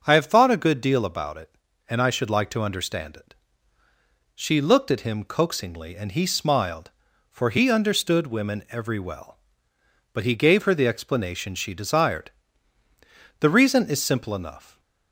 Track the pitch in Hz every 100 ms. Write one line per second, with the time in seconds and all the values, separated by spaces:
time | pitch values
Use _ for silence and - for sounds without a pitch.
0 | - 156 147 220 254 196 160 139 135 135
1 | 98 80 76 78 80 _ _ _ - 120
2 | 127 - 107 104 104 117 104 92 - 90
3 | 78 - _ _ _ _ _ _ _ _
4 | _ _ _ - - 156 143 247 180 135
5 | 117 107 101 - 165 - 90 85 80 90
6 | 101 104 180 - 151 139 92 80 - _
7 | _ _ _ - 120 196 254 220 214 196
8 | - 170 151 110 104 104 - 120 110 110
9 | 87 73 - _ _ _ _ _ _ _
10 | _ - 110 113 151 202 202 170 123 -
11 | - 131 90 87 101 90 - 92 104 156
12 | 156 82 - _ _ _ _ _ _ _
13 | _ - - _ 151 196 262 262 202 143
14 | - 131 113 101 80 - - _ _ _
15 | _